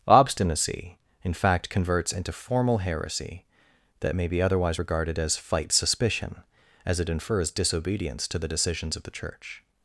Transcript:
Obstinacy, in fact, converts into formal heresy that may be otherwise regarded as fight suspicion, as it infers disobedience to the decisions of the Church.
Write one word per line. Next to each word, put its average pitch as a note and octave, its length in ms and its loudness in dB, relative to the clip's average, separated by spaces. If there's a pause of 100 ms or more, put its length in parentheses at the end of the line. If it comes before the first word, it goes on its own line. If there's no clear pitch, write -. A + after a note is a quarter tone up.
Obstinacy, G2 880 4 (260)
in F2+ 100 0
fact, F#2 360 2
converts F2 420 0
into F2+ 200 -4
formal B2 480 0
heresy E2+ 680 -6 (540)
that D#2+ 160 0
may F2+ 120 2
be F2 140 2
otherwise F2+ 400 2
regarded E2 400 -2
as D#2+ 180 0
fight - 360 -2
suspicion, - 640 0 (480)
as F2+ 160 -2
it E2+ 100 -2
infers E2+ 400 -2
disobedience F2 800 -2
to - 100 -4
the E2 100 -4
decisions E2 480 -2
of - 80 -12
the - 60 -10
Church. - 540 -12 (200)